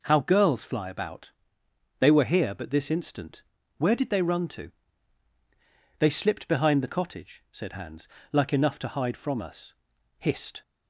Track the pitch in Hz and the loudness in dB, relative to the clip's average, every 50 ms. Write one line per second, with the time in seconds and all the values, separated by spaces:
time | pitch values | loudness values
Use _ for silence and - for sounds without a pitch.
0 | - - 151 147 135 - 180 202 208 175 131 110 - - - 110 95 92 92 95 | 2 4 2 2 4 4 4 4 6 4 2 0 -4 -6 -6 -6 -6 -6 -6 -6
1 | 95 80 80 - - - _ _ _ _ _ _ _ _ _ _ _ _ _ _ | -8 -8 -8 -14 -18 -20 _ _ _ _ _ _ _ _ _ _ _ _ _ _
2 | 131 143 156 151 123 104 156 185 147 101 98 - 120 113 135 147 139 - 156 175 | 6 6 6 6 4 4 2 2 2 0 -2 -8 -6 -2 -2 -2 0 0 -2 -4
3 | 160 - - - 85 80 - - _ _ _ _ _ _ _ _ 143 190 233 - | -4 -6 -10 -10 -12 -12 -14 -20 _ _ _ _ _ _ _ _ 2 2 2 2
4 | 262 - 208 190 180 170 175 175 180 160 - - 80 85 _ _ _ _ _ _ | 0 -2 0 0 0 0 0 -2 -2 -4 -8 -12 -14 -14 _ _ _ _ _ _
5 | _ _ _ _ _ _ _ _ _ _ _ _ _ _ _ _ _ _ _ _ | _ _ _ _ _ _ _ _ _ _ _ _ _ _ _ _ _ _ _ _
6 | 151 156 - - - 208 208 - - - 165 123 151 156 147 139 131 127 - 185 | 0 0 0 2 0 0 -2 -2 -2 -2 0 2 4 4 4 2 0 -2 -4 -6
7 | 180 - - 82 - - - - _ _ - - 110 95 - 95 90 80 78 82 | -6 -6 -8 -14 -14 -16 -20 -20 _ _ -14 -12 -10 -10 -8 -10 -12 -12 -12 -16
8 | - _ - - - _ - 143 135 - 143 135 143 143 - - - 120 - 143 | -18 _ -20 -20 -14 _ 0 0 2 2 2 2 2 0 0 -4 -10 -6 -4 -4
9 | 127 123 120 - - 147 139 117 87 78 - - - - _ _ _ _ _ _ | -4 -4 -4 -6 -6 -6 -4 -4 -6 -10 -14 -18 -20 -20 _ _ _ _ _ _
10 | _ _ _ _ - 170 - - - - - - _ _ _ _ _ | _ _ _ _ -2 -2 -2 -2 -8 -10 -12 -16 _ _ _ _ _